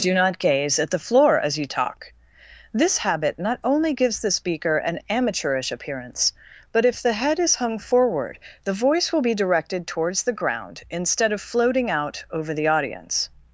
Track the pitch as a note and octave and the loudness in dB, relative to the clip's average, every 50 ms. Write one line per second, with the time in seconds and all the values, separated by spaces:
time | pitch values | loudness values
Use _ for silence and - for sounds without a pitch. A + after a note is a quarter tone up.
0 | - F3+ F#3 F#3 F#3 F#3+ F3+ _ - E3 C#3 C#3 C#3+ D3 - D#3 D3+ D#3+ - E3 | 2 2 4 4 4 2 2 _ 2 2 2 2 2 0 0 0 0 0 -2 -4
1 | - - A3+ B3+ D4 C4+ E3 - - D3+ C#3+ D#3 D3 C3 - C#3 B2 - - _ | -2 4 6 6 6 6 4 4 2 0 -2 -4 -6 -4 -2 -2 -2 -2 -4 _
2 | - - _ _ _ _ _ - - - - - - - - G#3+ D#4 F#4+ - - | -20 -20 _ _ _ _ _ -20 -20 -20 -20 -20 -20 -6 0 2 2 2 2 0
3 | - G3+ E3+ D#3+ D3+ D3 - - F3 G#3+ B3 - - - C#4 D#4 D#4+ D#4+ C#4 - | 0 0 0 0 0 -2 -2 -2 -4 -4 -4 -2 0 0 2 2 2 0 2 2
4 | B3+ B3 G#3+ - - G3+ - - _ F3+ E3+ D3+ - E3+ D#3 D3+ - E3 E3+ - | 0 0 0 -2 -2 -2 -2 -2 _ -4 -4 -2 0 0 0 2 0 -2 -4 -4
5 | - - G3+ B3 B3+ A3+ F#3 - - D3 C3+ C3 B2+ - C3 - - - C#3 B2+ | -4 -4 -2 0 0 0 -2 -2 -2 -2 -2 -2 -2 -4 -8 -8 -8 -10 -8 -8
6 | B2 B2 - - - - - - - - - - - _ - A3+ A3+ B3 A#3 - | -10 -12 -6 -2 -2 -2 -2 -6 -20 -20 -20 -20 -20 _ 0 4 4 4 2 2
7 | - B3 A3 G#3 A#3+ D4 D#4 E4 F4 D#4+ - - B3 A3+ A3+ G#3 - - B3 B3 | -2 0 0 2 0 0 2 2 2 0 0 0 -2 -4 -4 -6 -2 2 4 4
8 | B3+ A#3+ F#3 D3 A#2+ D#2 - - - - - _ _ G3 F#3+ G3 A#3 C4+ D#4 F4 | 4 4 2 -2 -4 -4 -8 -14 -20 -20 -20 _ _ -4 -2 2 2 2 2 2
9 | E4+ - - D#4+ B3 A#3+ A3+ G3+ G3+ F#3 F3+ D#3+ D#3+ - F#3+ F3+ E3+ - - E3 | 0 0 0 0 2 2 0 2 2 2 2 2 0 -2 -6 -6 -6 -6 -4 -2
10 | D#3+ F3 F#3+ - - B3 A3+ - F3+ C3+ A#2 A#2 G#2 F2+ - - - - - F3 | -2 -2 -2 -2 -2 -2 -4 -2 -2 -2 -2 -4 -8 -12 -16 -18 -12 -8 -6 -4
11 | F3+ - - - A3+ G#3+ G#3 G3+ - - - A#3+ A#3 B3 B3 C4 B3 A3 E3+ D3+ | -2 -2 0 0 0 0 0 -4 -6 -2 0 2 2 2 2 0 0 0 -2 -2
12 | D3 C#3+ - - - - - D#3+ D#3 D#3 D#3 D3+ D3+ D#3 D#3 D#3 C#3+ A#2 - F#2 | -2 -4 -6 -12 -12 -8 -6 -6 -4 -4 -2 0 2 2 2 2 0 -2 -8 -12
13 | E2+ - - - - - - - - _ | -10 -6 -4 -4 -4 -6 -10 -20 -20 _